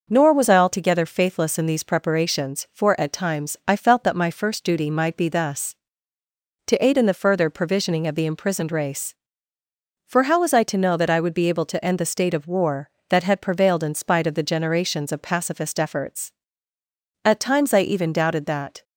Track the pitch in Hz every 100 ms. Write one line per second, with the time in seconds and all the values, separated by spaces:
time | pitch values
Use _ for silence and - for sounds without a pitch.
0 | _ 226 302 285 240 185 180 - 175 170
1 | 165 - 185 - 156 - 160 156 - 165
2 | - 160 170 - 135 139 - - 208 190
3 | 196 - 175 151 147 - - - - 240
4 | 190 180 170 - 214 214 - 165 151 156
5 | 165 - 170 170 156 143 - - _ _
6 | _ _ _ _ _ _ - - 254 277
7 | 220 180 196 190 160 - 170 196 196 165
8 | 160 151 160 156 196 185 160 160 143 143
9 | - _ _ _ _ _ _ _ _ _
10 | _ 247 262 339 349 240 220 196 185 170
11 | 170 165 170 170 170 170 156 - 180 180
12 | 165 - 180 165 151 185 165 139 143 _
13 | _ 180 175 196 - 180 190 170 156 151
14 | - 170 165 151 151 160 160 170 185 165
15 | 147 151 - 175 - 165 151 - 156 147
16 | 135 - - _ _ _ _ _ _ _
17 | _ _ 214 220 233 285 285 208 - 196
18 | 165 160 160 160 147 147 143 - _